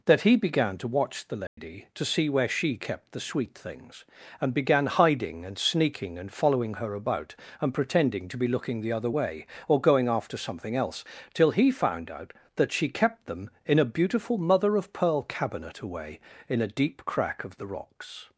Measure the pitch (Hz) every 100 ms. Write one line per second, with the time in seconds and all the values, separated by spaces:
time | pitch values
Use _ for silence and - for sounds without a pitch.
0 | - 151 208 247 180 147 110 92 123 135
1 | 127 - - 113 92 - 80 92 - -
2 | 147 - 151 135 120 - 160 110 - 87
3 | _ 120 - 147 117 - - 65 65 -
4 | - - - - 135 127 131 143 139 -
5 | 165 135 92 82 90 101 - 165 156 -
6 | 92 85 95 - 151 131 113 104 113 101
7 | 110 92 78 - - - 147 131 131 175
8 | 139 101 92 123 123 123 - 117 110 113
9 | 117 147 110 80 - - - 147 151 139
10 | 123 117 - - - 90 110 127 98 -
11 | - - - - 160 143 135 127 131 85
12 | 82 76 80 - _ - 139 - 147 -
13 | 226 226 - 87 101 _ - 151 127 135
14 | 185 226 - 233 170 185 202 208 - -
15 | 175 151 - - 131 85 80 - 104 87
16 | 78 - - - - 123 107 110 147 -
17 | - - 87 - 95 - 98 90 - _
18 | - - -